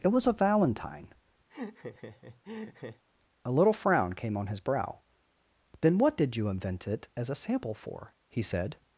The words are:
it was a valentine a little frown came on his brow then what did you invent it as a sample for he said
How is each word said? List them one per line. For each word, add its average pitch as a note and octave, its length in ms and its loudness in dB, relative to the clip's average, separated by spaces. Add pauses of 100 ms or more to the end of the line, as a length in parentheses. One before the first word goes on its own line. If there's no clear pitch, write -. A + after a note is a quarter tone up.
it F3+ 60 4
was A#3+ 160 4
a A#3+ 80 4
valentine D#3 800 2 (2250)
a B2 60 -2
little F3+ 240 4
frown C3 380 2
came G#2 260 -4
on G2 80 -2
his G2+ 140 -6
brow - 400 -4 (800)
then E3 180 4
what D4 180 4
did C3 200 0
you G#2+ 120 0
invent F#2 380 -4
it G#2 300 -4
as A#2+ 140 -4
a C#3 60 -2
sample A3 380 -2
for - 400 -12 (160)
he A2+ 140 -2
said F#2 320 0 (220)